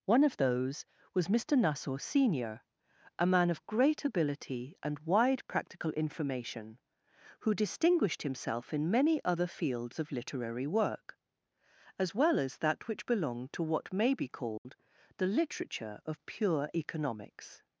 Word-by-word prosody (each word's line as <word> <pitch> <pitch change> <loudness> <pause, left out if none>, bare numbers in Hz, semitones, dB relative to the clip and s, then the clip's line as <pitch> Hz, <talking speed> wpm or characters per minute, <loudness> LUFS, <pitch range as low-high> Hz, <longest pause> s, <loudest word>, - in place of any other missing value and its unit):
One 235 +8 +7
of 295 -3 +3
those 130 +1 0 0.3
was 180 -2 +1
Mister 235 +7 +3
Nassau 145 - +2
Senior, 140 - +1 0.6
a 175 - +4
man 180 -1 +5
of 170 - -6
great 265 +8 +3
ability 145 - -2
and 150 0 -3
wide 230 - +3
practical 175 -3 -3
information, 130 -8 -4 0.6
who 215 - +2
distinguished 220 - +2
himself 130 -3 -4
in 150 +2 0
many 290 +7 +4
other 175 0 +2
fields 125 -8 -4
of 155 -2 -3
literary 125 -1 -4
work, 215 +8 -1 0.8
as 190 -2 -1
well 305 +9 +5
as 135 0 -2
that 155 +6 0
which 220 - -5
belonged 140 - -1
to 170 - -1
what 155 +2 -2
may 225 +8 +3
be 245 - -4
called 120 0 -7 0.4
the 185 - +1
literature 185 - -2
of 155 -1 -7
pure 160 -9 0
economics. 145 -9 -5
160 Hz, 140 wpm, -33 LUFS, 130-215 Hz, 0.8 s, One